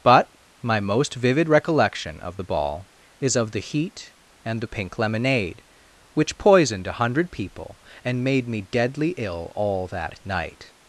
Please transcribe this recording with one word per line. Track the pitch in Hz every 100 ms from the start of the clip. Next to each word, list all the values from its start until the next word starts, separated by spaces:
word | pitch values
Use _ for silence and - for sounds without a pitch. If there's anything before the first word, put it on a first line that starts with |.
But | 127 131 - _ _ _
my | 120 107
most | 101 110 147
vivid | 123 123 135 160
recollection | 151 - 151 107 - 80 78
of | - 95
the |
ball | 90 80 71 78 95 _ - _
is | 135 123
of | 110
the | 110
heat | - 147 180 - - _ _ _ 113
and | 113
the | 113
pink | - 92 -
lemonade, | 107 110 131 131 87 - - - - - -
which | - 151 -
poisoned | 214 190 135 104 92
a | -
hundred | 117 127 175
people | - 95 - - - - -
and | 127 123
made | 127 135 120
me | 110
deadly | 98 120 120 139 156 180
ill | 104 85 85
all | - 104 95 92
that | 95 78 -
night. | 98 90 78 - - _